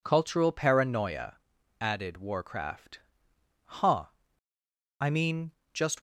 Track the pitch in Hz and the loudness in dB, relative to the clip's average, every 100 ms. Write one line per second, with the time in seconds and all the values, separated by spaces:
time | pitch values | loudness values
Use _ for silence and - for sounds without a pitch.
0 | - 151 160 170 165 - 143 131 131 117 | 4 2 4 2 0 2 4 4 4 0
1 | 98 71 58 - _ _ _ _ 110 104 | -2 -4 -8 -14 _ _ _ _ -4 -2
2 | 92 90 98 98 - 104 76 - - - | -6 -8 -6 -6 -6 -8 -8 -10 -16 -20
3 | _ _ _ _ _ _ _ - 196 117 | _ _ _ _ _ _ _ 0 2 2
4 | 73 _ _ _ _ _ _ _ _ _ | -4 _ _ _ _ _ _ _ _ _
5 | 143 156 165 160 165 _ _ - 160 - | 0 2 0 -2 -6 _ _ -4 -2 -2